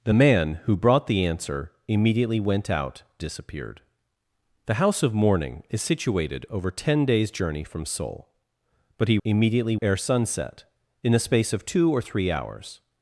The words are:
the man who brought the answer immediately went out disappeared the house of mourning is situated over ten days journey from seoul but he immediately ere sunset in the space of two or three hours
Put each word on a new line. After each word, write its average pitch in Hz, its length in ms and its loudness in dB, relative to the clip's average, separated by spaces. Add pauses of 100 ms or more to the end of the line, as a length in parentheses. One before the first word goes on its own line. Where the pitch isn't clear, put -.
the 110 100 2
man 101 500 4
who 104 140 0
brought 123 300 2
the 95 180 2
answer 80 480 -4 (160)
immediately 110 500 2
went 101 320 -2
out 69 320 -4 (160)
disappeared 71 640 -12 (880)
the 110 80 0
house 196 280 0
of 117 120 0
mourning 87 560 2
is 107 100 -4
situated 80 720 -2
over 92 200 -4
ten 151 360 0
days 110 240 2
journey 76 340 -4
from 78 220 -8
seoul - 420 -8 (720)
but 110 100 2
he 110 160 4
immediately 113 560 2
ere 98 160 2
sunset - 680 -2 (380)
in 117 100 2
the 117 60 6
space 113 360 0
of 101 100 -6
two 170 260 2
or 127 120 -2
three 92 280 -2
hours 53 520 -8 (180)